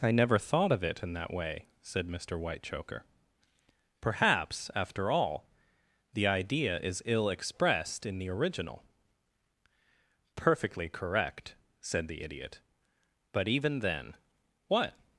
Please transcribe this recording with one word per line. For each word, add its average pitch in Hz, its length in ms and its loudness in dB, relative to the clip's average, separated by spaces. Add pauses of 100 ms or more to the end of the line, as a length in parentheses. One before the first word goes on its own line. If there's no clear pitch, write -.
"I 117 100 4
never 117 280 6
thought 180 320 2
of 98 120 2
it 85 200 -2
in 87 100 -4
that 85 180 -6
way," 82 360 -4 (120)
said - 280 -4
Mister 87 280 -6
Whitechoker. - 680 -8 (960)
"Perhaps, 113 720 2
after 98 380 0
all, 120 360 0 (680)
the 104 100 4
idea 98 540 2
is 92 260 -4
ill 113 240 2
expressed - 800 -2
in 98 100 -4
the 92 120 -4
original." 95 540 -4 (1500)
"Perfectly 107 540 2
correct," 90 640 -4 (280)
said 82 260 -2
the 78 160 -8
Idiot. 78 400 -12 (720)
"But 95 160 2
even 143 300 0
then, 78 360 -2 (520)
what? 220 260 0 (240)